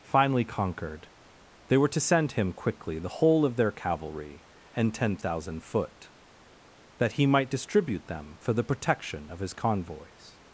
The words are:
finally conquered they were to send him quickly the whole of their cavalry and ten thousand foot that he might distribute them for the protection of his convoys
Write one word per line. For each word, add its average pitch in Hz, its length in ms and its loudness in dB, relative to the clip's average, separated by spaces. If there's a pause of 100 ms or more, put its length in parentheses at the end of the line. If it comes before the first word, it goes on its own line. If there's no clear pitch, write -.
finally 135 420 4
conquered 85 640 -4 (600)
they 127 100 4
were 139 100 6
to 147 120 -2
send 160 340 2
him 95 180 0
quickly - 480 -4
the 87 100 -6
whole 160 360 4
of 123 100 0
their 113 160 2
cavalry 78 760 -6 (300)
and 113 180 0
ten 107 220 0
thousand 85 460 -6
foot - 480 -6 (880)
that 117 160 0
he 143 120 2
might 139 240 4
distribute 139 580 -2
them 76 340 -10
for 120 120 -2
the 117 100 2
protection - 680 -4
of 90 100 -12
his 95 140 -6
convoys 87 840 -6 (140)